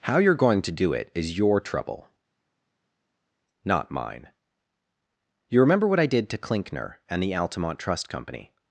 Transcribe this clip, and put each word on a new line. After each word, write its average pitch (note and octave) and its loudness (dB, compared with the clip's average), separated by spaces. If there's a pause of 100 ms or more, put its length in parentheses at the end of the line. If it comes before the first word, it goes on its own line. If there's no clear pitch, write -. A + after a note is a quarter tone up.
How B2 0
you're G3 4
going A#2 4
to - -6
do E2 0
it A#1 -6
is E2 -4
your G#2 4
trouble, - -8 (1600)
not E2+ 0
mine. A#1+ -10 (1200)
You A#2+ 6
remember F3+ 6
what F#3+ 2
I D#3 2
did A#2 0
to G#2+ -6
Klinkner D2+ -6 (140)
and F2+ -2
the F#2+ -2
Altamont E2+ -4
Trust - -4
Company? B1 -12 (180)